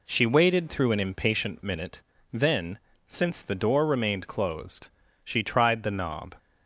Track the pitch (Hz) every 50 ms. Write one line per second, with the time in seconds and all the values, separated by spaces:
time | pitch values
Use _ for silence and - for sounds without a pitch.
0 | _ - - - 123 113 123 151 175 180 180 180 170 151 - - 135 120 110 104
1 | 98 95 95 - - 110 110 - - 107 85 - - 101 92 80 87 - - -
2 | _ _ _ _ _ _ - 110 131 156 156 104 85 85 98 - _ _ _ _
3 | _ _ - - 175 175 165 - - - 98 90 110 107 131 143 156 151 143 123
4 | 113 104 101 95 - - - - 101 90 80 78 - - - - - - _ _
5 | _ _ _ _ _ - - 117 101 - - 127 117 117 117 113 107 107 101 98
6 | 90 80 76 80 - - - - _ _ _ _ _